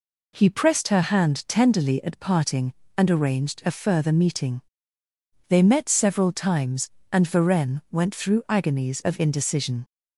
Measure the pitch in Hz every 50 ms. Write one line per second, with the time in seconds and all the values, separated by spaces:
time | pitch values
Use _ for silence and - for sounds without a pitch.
0 | _ _ _ _ _ _ _ - 208 185 - - - 320 311 - - - 208 185
1 | 165 - 202 196 175 151 143 - - - - 208 254 254 220 185 147 135 131 135
2 | - 170 165 _ - 190 190 165 151 - - 131 127 127 - _ - - _ -
3 | 190 185 175 156 147 139 131 131 139 143 - - - 175 - - - 220 180 156
4 | 143 156 156 165 175 175 - - 143 127 123 127 _ _ _ _ _ _ _ _
5 | _ _ _ _ _ _ _ _ _ _ 180 180 180 196 254 302 302 - - -
6 | - 202 185 - 190 180 175 - - 190 180 151 135 127 127 135 - - _ -
7 | - _ - 190 180 156 - 175 170 175 185 170 143 127 135 147 _ _ - 165
8 | 175 202 - - - 190 208 226 - - 220 202 - 160 139 135 131 131 131 -
9 | - - 170 - 165 151 143 147 131 - - 147 - - 123 120 123 _ _ _
10 | _ _ _